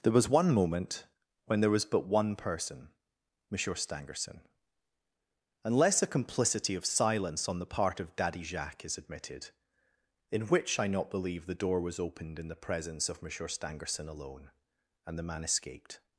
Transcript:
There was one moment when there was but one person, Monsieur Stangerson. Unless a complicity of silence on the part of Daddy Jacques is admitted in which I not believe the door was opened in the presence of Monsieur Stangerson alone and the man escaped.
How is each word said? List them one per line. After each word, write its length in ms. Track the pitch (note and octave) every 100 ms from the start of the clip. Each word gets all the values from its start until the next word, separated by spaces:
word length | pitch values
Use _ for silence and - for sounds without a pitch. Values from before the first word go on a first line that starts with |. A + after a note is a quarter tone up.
There 100 | -
was 140 | A#2 G#2+
one 240 | D3 F3+
moment 540 | A#2 F2 E2+ F#2 - - _ _ _
when 140 | _ G#2+
there 100 | G#2+
was 160 | G#2+
but 220 | - F#2+ F#2
one 280 | G#2 G#2+
person, 540 | G2+ G2+ E2 - C2+ D2+ _ _ _ _ _ _
Monsieur 240 | G2+ -
Stangerson. 680 | F2 - D2+ C#2+ C#2+ - - _ _ _ _ _ _ _ _ _ _ _ _
Unless 380 | A2 A#2+ F3 F#3+
a 60 | -
complicity 680 | C#3 A#2+ - A#2+ G#2+ -
of 140 | F#2 -
silence 600 | - A2 A2 F2+ D#2 -
on 120 | F2+
the 80 | F2
part 320 | - F#2+ -
of 160 | E2+
Daddy 260 | - F2+ E2+
Jacques 420 | E2 F2 D2 -
is 140 | D#2 -
admitted 520 | - C#2+ - C2+ - _ _ _ _ _ _ _ _
in 160 | A2 A2
which 320 | F3 - -
I 80 | G2+
not 240 | G2 -
believe 340 | G2 F#2 F2
the 80 | E2+
door 300 | F2+ F#2+ F2+
was 180 | F2 E2+
opened 400 | E2+ - D#2+ D#2+
in 80 | D#2+
the 80 | D#2+
presence 540 | - E2+ E2 D#2 -
of 120 | E2
Monsieur 260 | D#2+ - E2
Stangerson 600 | - D#2 D2+ - - D#2
alone 440 | D2+ C2+ C2+ C#2+ _ _ _ _ _ -
and 120 | E2
the 60 |
man 200 | E2+ D#2+
escaped. 560 | D#2+ - - C2 - - _